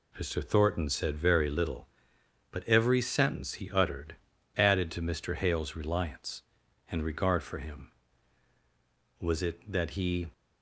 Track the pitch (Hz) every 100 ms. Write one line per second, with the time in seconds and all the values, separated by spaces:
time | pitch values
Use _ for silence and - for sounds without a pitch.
0 | _ - 82 - - 104 104 90 76 -
1 | 82 73 85 85 73 73 80 62 - _
2 | _ _ _ _ _ - - 113 117 127
3 | 120 - 139 - 67 - 92 95 85 69
4 | 76 - _ _ _ - 101 95 85 87
5 | 85 82 - 80 92 85 73 80 78 85
6 | 85 - - - _ _ _ _ _ 82
7 | 80 76 95 87 - 76 78 71 69 _
8 | _ _ _ _ _ _ _ _ _ _
9 | _ _ 85 80 87 - - 92 85 95
10 | 90 87 85 _ _ _